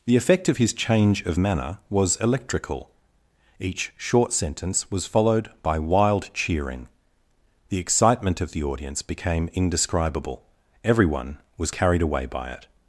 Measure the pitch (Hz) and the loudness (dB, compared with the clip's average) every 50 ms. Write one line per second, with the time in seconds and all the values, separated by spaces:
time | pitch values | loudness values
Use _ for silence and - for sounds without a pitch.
0 | _ - 120 123 - - 185 180 - - 139 - 117 104 - - - - 113 110 | _ 4 2 4 6 4 4 4 4 0 2 4 2 2 2 -4 0 2 4 4
1 | 104 104 101 - - 92 80 85 92 101 98 71 65 73 98 - _ _ 104 98 | 6 4 4 2 0 -2 0 2 2 2 2 0 -2 -6 -10 -12 _ _ 0 2
2 | 98 92 - - 113 117 127 131 - - - 85 - - 73 64 64 _ _ _ | 2 2 0 0 0 0 0 0 -2 -4 -6 -6 -4 -4 -8 -8 -8 _ _ _
3 | _ _ _ _ _ _ _ _ _ _ _ _ 95 95 87 - - - _ - | _ _ _ _ _ _ _ _ _ _ _ _ -6 -6 -4 -6 -8 -10 _ -12
4 | - - - 120 120 - - - - 76 69 - - 90 92 - - _ 101 92 | -4 2 2 2 2 2 -2 -4 -4 -4 -6 -6 -8 -4 -4 -4 -6 _ -6 -6
5 | - - - 113 110 113 110 110 110 - - _ - 80 78 80 80 80 87 98 | -6 0 0 2 4 4 2 0 -2 -6 -16 _ -4 -2 -2 -2 0 2 2 4
6 | 104 104 104 95 - - - - - - 90 76 71 65 64 64 62 - _ _ | 4 4 2 0 -4 -6 -8 -6 -4 -2 -2 -4 -4 -6 -10 -12 -14 -18 _ _
7 | _ _ _ _ _ _ _ _ _ _ _ _ _ _ 98 92 87 - - - | _ _ _ _ _ _ _ _ _ _ _ _ _ _ -6 -6 -2 -2 0 4
8 | 113 113 123 - 101 95 87 - 92 78 - 82 73 69 67 65 69 67 69 - | 4 4 4 4 0 -2 0 0 -4 -6 -4 -4 -4 -4 -4 -6 -8 -8 -8 -10
9 | - - 85 - - 90 82 82 82 82 - 92 92 87 85 85 - - - 87 | -8 -8 -10 -4 -2 -2 0 0 -2 -2 -2 0 0 0 0 -2 -2 0 0 0
10 | 82 80 76 78 65 69 65 - _ _ _ _ _ _ _ _ - 110 120 113 | 0 0 -2 -4 -6 -6 -10 -12 _ _ _ _ _ _ _ _ 0 2 4 4
11 | 101 80 73 65 62 67 73 - _ _ _ - 82 - - - 95 90 90 85 | 4 2 2 -2 -6 -10 -12 -14 _ _ _ -6 -6 -6 -2 0 2 2 4 2
12 | 85 78 71 67 64 62 - 65 62 64 62 - - _ _ _ _ | 2 0 -2 -4 -4 -6 -8 -8 -8 -8 -12 -14 -18 _ _ _ _